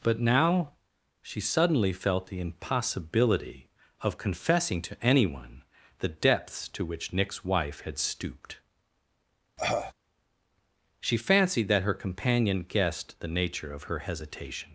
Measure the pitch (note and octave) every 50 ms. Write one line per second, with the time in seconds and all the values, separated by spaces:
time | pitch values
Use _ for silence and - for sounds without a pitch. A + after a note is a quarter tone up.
0 | - A#2 A2+ A2 A#2+ A#2 A#2+ C3+ D#3 E3+ F3+ F#3 D#3+ - _ _ _ _ _ _
1 | _ _ _ _ _ - - G#2 G2+ - - D#3+ E3+ F3 E3 B2+ G2+ F#2+ F#2 -
2 | - G2+ F#2 F#2 - - G2 F2+ F2 F2 - _ - - C3+ B2 - - - -
3 | D#2+ D#2+ - A#2 B2 A#2 G2+ E2 C#2 B1 A#1+ C2 - _ _ _ _ _ _ _
4 | - A2 - - - G#2 E2 - - - E3+ E3+ - - G2+ E2+ - - - -
5 | - A#2+ C3+ C#3+ A2 E2 C#2 C2 B1 A#1+ A#1+ C2 - _ _ _ _ _ _ _
6 | - F2 D#2+ - - C3 B2+ - - - - - - - - - F#2 E2 E2+ D#2+
7 | - - F2+ F#2+ G2 - - - - F2+ F#2+ F2 D2+ D2 C#2+ - - D#2+ D2+ -
8 | - - - _ - D#2+ - - - - - - _ _ _ _ _ _ _ _
9 | _ _ _ _ _ _ _ _ _ _ _ - - - - - - - - _
10 | _ _ _ _ _ _ _ _ _ _ _ _ _ _ _ _ _ _ _ _
11 | - - B2 A2 - - G3 G3+ F#3+ F#3 - A#2+ G#2+ G2+ G#2 G2 F#2 G#2 F#2+ -
12 | - F#2+ F2+ - - B2+ A#2+ A#2+ A#2 G#2 F#2+ F#2 F2 - - G#2+ F#2 E2+ E2 -
13 | - - - _ - D#2+ E2 F2+ F#2 F2 - - - D2 C#2+ D2 - - E2+ D2+
14 | - - E2+ D#2 D#2+ D2 - - C#2+ C2+ C2+ - - -